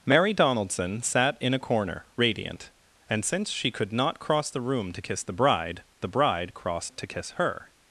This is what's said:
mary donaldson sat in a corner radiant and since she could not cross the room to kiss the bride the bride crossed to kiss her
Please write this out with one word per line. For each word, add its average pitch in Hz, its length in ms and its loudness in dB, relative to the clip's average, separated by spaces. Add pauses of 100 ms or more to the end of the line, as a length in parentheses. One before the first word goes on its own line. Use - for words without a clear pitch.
mary 170 280 4
donaldson 113 680 2
sat 131 360 2
in 127 140 0
a 131 60 0
corner 107 460 -2 (100)
radiant - 560 -2 (380)
and 110 140 0
since 196 280 -2
she - 180 -2
could 107 240 -4
not 135 260 0
cross 151 300 0
the 135 120 -6
room 120 300 -2
to - 100 -10
kiss - 200 -6
the - 120 -8
bride 87 500 2 (160)
the - 80 -4
bride 90 460 0
crossed - 440 -6
to - 80 -8
kiss - 260 -10
her - 400 -4 (200)